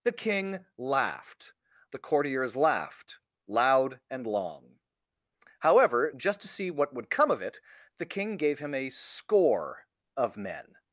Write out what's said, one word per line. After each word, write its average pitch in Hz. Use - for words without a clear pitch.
The 240
King 196
laughed, 123
the 135
courtiers 135
laughed 131
loud 131
and 131
long. 80
However, 156
just 196
to -
see 185
what 143
would 123
come 285
of 120
it, 95
the 165
King 202
gave 147
him 143
a 135
score 117
of 117
men. 90